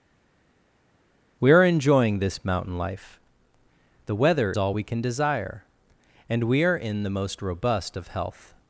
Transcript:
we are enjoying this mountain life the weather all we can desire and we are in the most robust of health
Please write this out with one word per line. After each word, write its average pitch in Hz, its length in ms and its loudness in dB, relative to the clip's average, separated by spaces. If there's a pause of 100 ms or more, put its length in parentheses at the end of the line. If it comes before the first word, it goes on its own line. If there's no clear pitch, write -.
(1400)
we 135 120 6
are 180 100 8
enjoying 135 560 4
this 95 240 -4
mountain 92 340 -4
life 90 440 -8 (880)
the 110 80 -2
weather 127 420 2
all 98 180 0
we 104 100 -4
can 117 200 -6
desire 123 600 -4 (680)
and 117 140 0
we 135 200 2
are 180 100 2
in 107 280 -4
the 101 80 -2
most 98 320 -4
robust 98 520 -4
of 90 120 -10
health - 480 -10 (140)